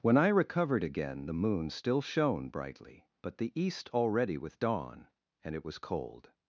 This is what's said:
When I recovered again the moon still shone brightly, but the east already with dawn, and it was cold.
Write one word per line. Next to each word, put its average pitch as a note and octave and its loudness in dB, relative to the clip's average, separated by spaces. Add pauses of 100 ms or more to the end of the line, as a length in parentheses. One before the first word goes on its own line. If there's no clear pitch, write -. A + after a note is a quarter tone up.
When A#2+ 8
I E3 6
recovered E3 2
again C#2 -4
the E2 -2
moon F#2 2
still B2+ -2
shone A2+ 0
brightly, - -12 (160)
but F2+ -8
the A#2 -2
east F3 -4
already A#2 2
with D2 -10
dawn, D2+ -2 (360)
and D#2+ -6
it D2+ -6
was D#2 -10
cold. A#1+ -6 (180)